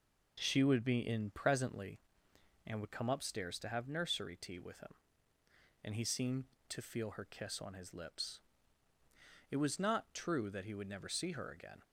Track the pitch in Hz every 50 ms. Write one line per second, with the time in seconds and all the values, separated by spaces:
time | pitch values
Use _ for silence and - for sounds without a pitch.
0 | _ _ _ _ _ _ _ - - - - 139 135 139 135 120 110 131 123 120
1 | - - 117 110 107 101 - - - 143 143 127 127 - - 107 98 98 107 -
2 | - _ _ _ _ _ _ - - - _ _ _ - 110 107 104 - - -
3 | 120 117 135 - - - - 110 92 87 - - - 107 113 120 120 135 147 160
4 | 175 160 - - 101 95 87 - - - 90 87 85 92 95 - - - - _
5 | _ _ _ _ _ _ _ _ _ _ - - - _ _ _ - 107 107 117
6 | 113 - - - 127 127 131 131 127 - - _ _ _ - - - - - 117
7 | 110 104 - - 101 - - - 110 98 - - - 101 95 95 87 - - 87
8 | 85 78 _ - - - - - _ _ _ _ _ _ _ _ _ _ _ _
9 | _ _ _ - - - - - - _ - 139 151 139 - - 190 208 226 -
10 | - _ _ - - - 170 139 107 101 98 101 92 107 107 101 101 95 104 95
11 | 80 - - - 156 185 170 123 98 - 73 - - 50 52 - - _